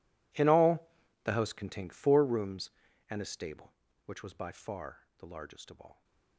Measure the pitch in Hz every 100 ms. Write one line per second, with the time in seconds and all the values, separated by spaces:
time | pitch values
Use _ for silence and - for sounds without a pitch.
0 | _ _ _ - 151 160 165 170 - _
1 | _ _ - 107 107 - 98 - 92 -
2 | 143 143 139 117 98 92 - _ _ _
3 | _ 104 98 - 85 76 - _ _ _
4 | - 101 98 - 90 - - 98 71 -
5 | _ _ 85 82 73 - - - - _
6 | _ _ _